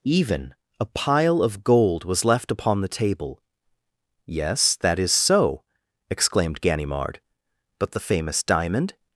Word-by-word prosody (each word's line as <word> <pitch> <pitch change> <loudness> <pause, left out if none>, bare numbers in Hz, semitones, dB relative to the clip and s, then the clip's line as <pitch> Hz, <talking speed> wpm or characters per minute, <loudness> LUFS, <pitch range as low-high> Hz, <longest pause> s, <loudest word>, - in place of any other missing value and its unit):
Even, 135 - -1 0.2
a - - -2
pile 160 +4 +1
of 100 -3 -3
gold 115 -9 +3
was 90 +3 0
left 115 +1 +2
upon 105 -3 -1
the 95 -1 -5
table." 100 -3 -4 0.8
"Yes, - - +2
that 85 - 0
is 95 -2 0
so," - - +4 0.5
exclaimed 80 -3 0
Ganimard, 70 -4 -3 0.6
"but - - -4
the - - -7
famous 80 -2 0
diamond?" 90 - -1
95 Hz, 130 wpm, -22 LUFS, 80-120 Hz, 0.8 s, so